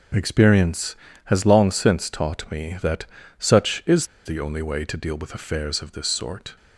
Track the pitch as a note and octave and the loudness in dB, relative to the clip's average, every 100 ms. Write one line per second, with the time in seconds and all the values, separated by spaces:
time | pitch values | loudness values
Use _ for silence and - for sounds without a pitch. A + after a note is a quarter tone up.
0 | _ G2+ - - G#2+ G2+ F2 F2 - - | _ -4 -2 4 6 6 4 -2 -10 -14
1 | - - - F#2+ G2+ G#2 G2 - A#2+ F2 | -20 -20 -2 0 6 6 4 2 2 2
2 | - - D#2 D#2+ - D#2 D#2 F2+ E2 E2 | -4 -6 -6 -6 -10 -10 -10 -6 -4 -4
3 | - - - _ - G#2+ - - - E3+ | -8 -20 -20 _ 4 4 4 -6 0 0
4 | - _ - D#2 D2 D#2 D#2 D2+ D2+ E2 | 0 _ -10 -8 -6 -6 -4 -6 -6 -8
5 | D#2+ D#2 D#2 - - D#2+ D2+ - D2+ D#2 | -6 -8 -10 -14 -8 -6 -4 -8 -10 -10
6 | - - B1+ G2 - - _ | -6 -6 -8 -12 -16 -20 _